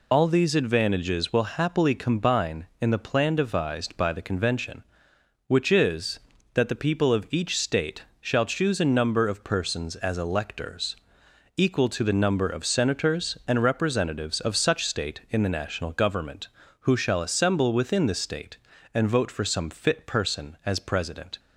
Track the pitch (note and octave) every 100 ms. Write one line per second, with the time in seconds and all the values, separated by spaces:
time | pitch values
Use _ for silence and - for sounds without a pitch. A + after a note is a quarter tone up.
0 | _ C#3 E3 E3+ E3+ D3+ B2 A#2 A2 F#2+
1 | F2 F2 E2+ A#2 A2 - F3 F3 D#3+ A#2+
2 | - A2 B2 B2 E2 D#2+ E2+ _ A#2 A2
3 | - C#3 D3+ D#3 B2+ F#2 D#2 D#2 - -
4 | F2 E2 - F#2+ A#2 B2 - - _ _
5 | _ _ _ _ _ B2+ - G3 A2+ E2
6 | - - _ _ _ - A#2 A#2 D3 D#3
7 | C#3+ A2+ - E3 F3+ - - G#2 D#2 -
8 | - _ - B2+ A2+ - F#3+ F3+ D#3 B2
9 | A#2 A2+ A2+ G2 - G2 E2+ E2+ E2 -
10 | F#2+ F2+ F2 F#2+ A2 - - F2+ - -
11 | _ _ _ _ _ - F#3 C#3+ B2 -
12 | G#2+ G2 G2+ G2 F#2 E2 - - B2 C#3
13 | D#3 E3 - - - B2 A#2+ C3+ D#3+ B2
14 | E2+ D2+ D#2 - - G#2+ - E3 - -
15 | D2 - - A2+ G2+ E2 D2 - E2+ D#2+
16 | G#2+ F#2+ D2+ - - _ - _ - B2+
17 | - F2+ E2+ - F3 F3+ B2 A#2 B2 G3+
18 | C3+ F2 - D2 - - _ - - A#2+
19 | G#2+ A#2+ - - G2+ - D#2+ - - -
20 | - A#2 F#2+ - D2 D#2+ - F#2+ - F#2+
21 | E2 D#2 E2 - _